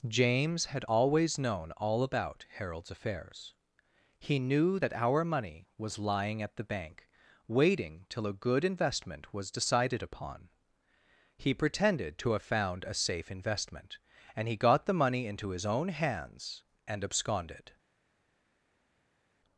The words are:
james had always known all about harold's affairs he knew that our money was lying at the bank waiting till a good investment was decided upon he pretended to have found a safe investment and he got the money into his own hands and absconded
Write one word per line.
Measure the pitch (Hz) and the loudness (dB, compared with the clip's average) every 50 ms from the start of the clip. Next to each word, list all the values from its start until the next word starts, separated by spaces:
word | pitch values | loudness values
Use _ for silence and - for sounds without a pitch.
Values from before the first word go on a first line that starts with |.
| - | -6
james | 117 110 120 123 120 123 131 143 160 170 165 - | 0 2 4 4 6 4 2 2 0 0 -2 -4
had | - 139 131 - | -4 -4 -6 0
always | - 113 113 131 139 147 160 165 160 - | 2 4 6 6 6 6 4 4 2 0
known | - 135 120 104 90 80 80 - | -2 -2 -2 -2 -2 -4 -8 -8
all | - 104 107 110 117 131 | -4 0 0 2 2 0
about | 131 - 120 95 76 69 - - _ | 0 0 -2 -2 -4 -8 -12 -20 _
harold's | - - 104 90 82 82 - - | -10 -8 -8 -6 -6 -8 -10 -12
affairs | 92 - - 117 101 82 80 - - - - - _ _ _ _ _ _ _ _ _ _ _ _ _ | -16 -6 -6 -6 -6 -6 -10 -14 -18 -18 -18 -18 _ _ _ _ _ _ _ _ _ _ _ _ _
he | _ - - 147 135 | _ -4 -2 0 0
knew | 127 127 139 147 160 180 190 | 2 2 4 4 4 4 2
that | 190 143 120 | 0 -2 -2
our | - 113 117 120 135 151 170 | 0 0 2 2 4 2 2
money | 170 160 139 110 85 78 82 92 _ _ - | 2 0 -2 -2 -4 -10 -14 -20 _ _ -8
was | 110 107 - 107 | -6 -6 -4 -4
lying | 104 104 101 98 101 104 107 110 | -2 0 0 0 0 -2 -2 -4
at | 104 104 _ - | -6 -6 _ -10
the | 107 - | -6 -6
bank | 107 98 82 78 80 - - _ _ _ - - - _ _ - | -6 -6 -6 -8 -14 -20 -20 _ _ _ -20 -20 -20 _ _ 0
waiting | 113 127 147 180 202 147 101 78 78 85 95 _ | 4 6 6 6 4 2 -2 -8 -10 -16 -16 _
till | - 120 107 | -6 -4 -2
a | 104 101 | -2 -4
good | 98 - 123 123 139 | -2 2 2 2 4
investment | 151 185 190 170 170 143 - - - 95 78 76 - - | 2 0 0 2 0 0 0 -2 -6 -8 -12 -12 -12 -8
was | - 104 95 - | -8 -8 -8 -6
decided | - 123 - - 127 120 123 135 123 110 | -4 -4 0 2 2 2 2 2 0 -2
upon | 95 - - - - 73 135 - 85 - _ _ _ _ _ _ _ _ _ _ _ _ _ _ _ _ _ _ | -4 -8 -10 -10 -10 -10 -10 -12 -16 -20 _ _ _ _ _ _ _ _ _ _ _ _ _ _ _ _ _ _
he | - 139 131 | 0 0 0
pretended | - 156 151 - - 190 214 190 123 92 78 80 - | 2 0 0 2 2 2 2 2 2 -2 -6 -8 -2
to | - 120 | 0 2
have | 110 101 | 0 0
found | - - 117 110 101 92 90 92 - | 0 0 0 2 2 0 -2 -4 -6
a | - | -6
safe | 101 - - - 95 85 82 - | -4 -2 -2 0 -2 -4 -4 -6
investment | 98 92 95 110 107 - - - - 76 92 - - - _ _ - - - - - | -10 -6 -2 -2 -2 -2 -4 -8 -10 -14 -14 -14 -18 -18 _ _ -20 -20 -20 -12 -8
and | 110 110 117 | -6 -4 -4
he | 113 | -2
got | 101 - 120 127 151 - | 4 6 6 6 6 4
the | - | 0
money | 190 170 139 127 127 123 127 | 2 4 4 4 2 0 -2
into | 104 101 95 110 98 | -4 -4 -4 -4 -4
his | 92 87 95 | -4 -2 0
own | 104 107 127 165 196 | 0 0 2 0 -2
hands | 165 143 165 147 117 82 69 60 53 - - - - - _ _ _ _ _ | -2 0 0 0 0 -2 -6 -10 -12 -14 -12 -12 -12 -14 _ _ _ _ _
and | - 107 101 | -6 -4 -4
absconded | 98 98 - - - - 110 92 87 78 78 - - - - _ _ _ _ _ _ _ _ _ _ _ _ _ _ _ _ _ _ _ _ _ _ _ _ _ _ _ _ _ _ _ _ _ _ _ _ | -4 -2 -2 -2 0 0 0 -2 -2 -6 -12 -14 -16 -20 -20 _ _ _ _ _ _ _ _ _ _ _ _ _ _ _ _ _ _ _ _ _ _ _ _ _ _ _ _ _ _ _ _ _ _ _ _